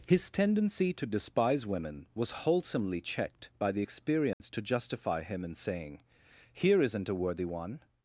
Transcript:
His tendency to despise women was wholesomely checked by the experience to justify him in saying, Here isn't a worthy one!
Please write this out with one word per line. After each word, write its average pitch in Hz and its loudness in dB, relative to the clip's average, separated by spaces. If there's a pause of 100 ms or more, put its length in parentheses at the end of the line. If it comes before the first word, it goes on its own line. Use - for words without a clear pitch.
His 180 4
tendency 202 2
to - -4
despise 117 2
women 80 -4
was 113 -2
wholesomely 117 0
checked - -6
by 101 2
the 101 0
experience 147 -2
to 117 -4
justify 107 -2
him 90 -6
in 85 -6
saying, 80 -6 (500)
Here 190 4
isn't 104 2
a 104 0
worthy 90 0
one! 87 -6 (240)